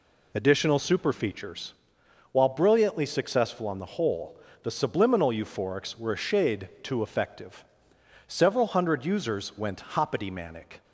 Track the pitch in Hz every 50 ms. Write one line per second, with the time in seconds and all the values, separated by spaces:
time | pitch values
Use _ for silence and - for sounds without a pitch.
0 | _ _ _ _ _ _ _ 107 101 135 143 - - 156 147 135 - - 175 180
1 | - 151 127 - 120 101 - - - 98 82 - - - - _ _ _ _ _
2 | _ _ _ _ _ _ - 131 131 131 135 - 185 202 220 233 214 202 - 165
3 | 147 135 - 143 127 - - 131 117 - - - 113 104 98 95 92 - - -
4 | 170 147 95 82 78 - - - - - - _ _ 117 - - 143 120 - 160
5 | 214 254 254 208 160 127 117 107 107 - - - 95 92 92 98 - - - -
6 | 117 113 104 - - - 208 202 185 131 110 95 95 - - - - - 139 117
7 | 107 - - 117 101 - - - 95 92 - - - _ _ _ _ _ _ _
8 | _ _ - - _ _ - - 165 190 202 254 240 202 - 185 180 165 156 131
9 | 120 170 202 208 147 117 107 98 98 - - - 107 104 95 - - - - -
10 | 156 - - 120 107 95 92 90 85 82 82 82 78 _ - - _ _